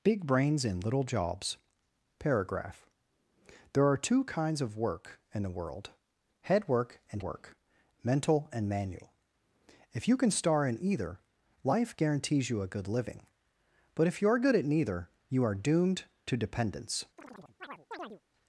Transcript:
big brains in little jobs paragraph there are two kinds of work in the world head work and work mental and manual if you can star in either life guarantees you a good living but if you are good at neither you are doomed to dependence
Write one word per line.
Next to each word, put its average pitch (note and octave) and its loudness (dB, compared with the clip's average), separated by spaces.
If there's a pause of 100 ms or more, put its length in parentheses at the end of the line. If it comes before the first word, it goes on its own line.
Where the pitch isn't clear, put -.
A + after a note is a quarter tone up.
big G3 2
brains C#3 2
in F#2 0
little A#2 0
jobs F#2+ -4 (600)
paragraph G2 -2 (840)
there C#3 6
are C#3 4
two B3+ 2
kinds D#3+ -2
of A2+ -4
work - -4 (120)
in G#2 -2
the F#2+ -4
world E2+ -8 (500)
head G#3 2
work A#2+ 0 (120)
and G#2 -6
work - -8 (480)
mental C#3+ 2
and A2 -2
manual G2+ -6 (800)
if A#2+ -4
you B3+ 4
can B3 2
star D3+ 2
in A#2+ -2
either G2+ -2 (420)
life G#3 0
guarantees D3 2
you G#2+ 0
a F#2+ -4
good F#2+ -6
living A2+ -4 (680)
but D#3+ 4
if F3+ -2
you G3+ 4
are B3 4
good B3 4
at D3+ 2
neither C#3 0 (180)
you B2+ 2
are G#2 2
doomed E3+ 2 (200)
to C3 -2
dependence G#2 -4 (1400)